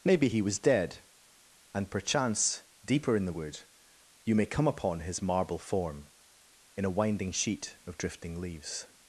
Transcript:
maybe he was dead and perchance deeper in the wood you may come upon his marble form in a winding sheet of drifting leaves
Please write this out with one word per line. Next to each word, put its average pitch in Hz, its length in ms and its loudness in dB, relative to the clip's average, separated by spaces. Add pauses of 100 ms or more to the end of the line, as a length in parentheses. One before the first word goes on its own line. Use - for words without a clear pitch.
maybe 160 260 6
he 110 140 4
was 101 200 0
dead 101 400 2 (720)
and 98 160 -2
perchance - 760 -2 (200)
deeper 131 320 2
in 98 80 0
the 90 80 -2
wood 80 300 -8 (640)
you 110 100 2
may 107 100 6
come 151 220 0
upon 90 340 0
his 87 220 -6
marble 90 360 0
form 76 520 -4 (680)
in 98 80 -2
a 98 60 0
winding 95 400 0
sheet - 460 -4 (100)
of 90 100 -12
drifting 87 440 -6
leaves 87 480 -10 (200)